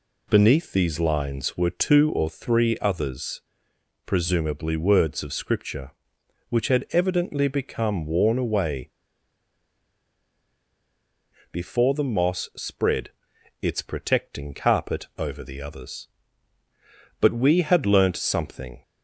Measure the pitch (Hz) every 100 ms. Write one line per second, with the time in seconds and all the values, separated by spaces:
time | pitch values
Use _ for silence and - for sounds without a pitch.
0 | _ _ _ 104 104 151 - 101 87 76
1 | 82 76 71 69 - - 87 - - 147
2 | 151 85 78 - - 117 117 - 104 85
3 | 71 64 - - _ _ _ _ _ _
4 | - 92 85 87 78 73 78 80 87 98
5 | 80 - 73 - - 110 - 71 67 _
6 | _ _ _ _ _ 117 - 127 - 170
7 | 185 175 175 143 143 139 - - 110 98
8 | 76 82 107 123 123 107 82 69 60 _
9 | _ _ _ _ _ _ _ _ _ _
10 | _ _ _ _ _ _ _ _ _ _
11 | _ _ _ _ _ 90 85 - 123 143
12 | 143 101 90 90 - - - - 101 69
13 | 62 _ _ _ _ _ 87 - - 76
14 | - 127 _ - 71 69 120 101 - 80
15 | - - 92 73 67 67 71 67 62 -
16 | - _ _ _ _ _ _ _ _ -
17 | _ _ 107 117 135 175 156 175 110 101
18 | 95 - - 90 78 - 64 58 _ _